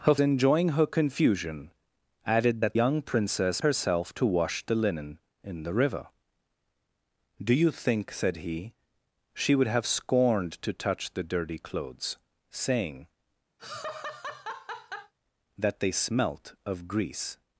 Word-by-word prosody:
Her 150 - +7
enjoying 140 +5 +5
her 155 +1 +4
confusion, 100 - +1 0.5
added 115 +1 +3
that 110 0 +1
young 135 +6 +3
princess 100 -7 0
herself 90 - +1
to 125 - +2
wash 85 -5 0
the 115 - +1
linen 80 -9 -2 0.2
in 85 -5 -9
the 85 +2 -5
river. 130 +5 +1 1.3
"Do 120 +4 +4
you 165 +3 +5
think," 115 -7 -2
said - - -1
he, 85 +7 -6 0.6
"she 140 - +3
would 135 -1 +4
have 120 0 0
scorned 115 -10 +2
to - - -4
touch - - -3
the 90 - -3
dirty 85 -1 -3
clothes, 65 -4 -6 0.3
saying, 100 - -2 2.5
that - - -1
they - - +1
smelt - - 0
of 95 -4 -6
grease?" 100 +1 -3
110 Hz, 125 wpm, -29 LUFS, 85-130 Hz, 2.5 s, Her